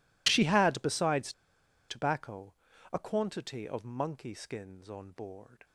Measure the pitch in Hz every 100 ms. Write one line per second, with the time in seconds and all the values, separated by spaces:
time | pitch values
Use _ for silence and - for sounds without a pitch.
0 | _ _ - - 160 208 185 139 147 -
1 | 165 147 - - _ _ _ _ _ 123
2 | 139 156 - 98 98 _ _ - - 185
3 | - 214 214 190 - 127 107 113 117 120
4 | 151 147 131 101 - 110 95 95 98 101
5 | 98 92 104 95 107 123 -